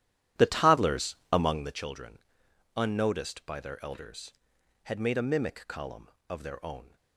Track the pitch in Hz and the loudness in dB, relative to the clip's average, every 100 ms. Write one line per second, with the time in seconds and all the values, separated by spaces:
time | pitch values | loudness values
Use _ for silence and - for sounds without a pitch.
0 | _ _ _ - - - 156 151 90 67 | _ _ _ 4 4 8 6 8 4 0
1 | - - _ 90 80 78 73 - 78 64 | -4 -8 _ 4 4 0 -4 -8 -10 -10
2 | 60 53 _ _ _ _ _ - 113 104 | -16 -20 _ _ _ _ _ -2 0 2
3 | 110 104 - - - 73 - 73 73 69 | 2 0 -6 -10 -10 -10 -8 -8 -8 -10
4 | 64 - - _ _ _ _ _ - 107 | -12 -16 -18 _ _ _ _ _ -8 -4
5 | 113 123 123 151 104 - - - 69 55 | -2 0 0 0 -2 -6 -12 -10 -8 -10
6 | - _ _ 87 71 67 82 69 - _ | -18 _ _ -8 -8 -10 -10 -10 -16 _
7 | _ | _